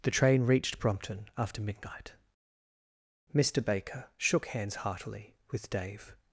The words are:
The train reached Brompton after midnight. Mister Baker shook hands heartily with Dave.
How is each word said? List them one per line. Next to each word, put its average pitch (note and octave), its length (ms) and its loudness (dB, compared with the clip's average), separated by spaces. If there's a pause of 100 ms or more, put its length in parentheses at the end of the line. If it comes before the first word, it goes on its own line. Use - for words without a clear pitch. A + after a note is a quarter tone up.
The B2+ 80 2
train C3 360 6
reached C3 320 4
Brompton G#2 580 -2
after A2+ 240 -2
midnight. - 520 -8 (1200)
Mister C#3+ 280 2
Baker G#2+ 560 -4
shook - 300 0
hands G2+ 300 -6
heartily G#2 580 -8 (160)
with - 180 -6
Dave. G2+ 460 -6 (180)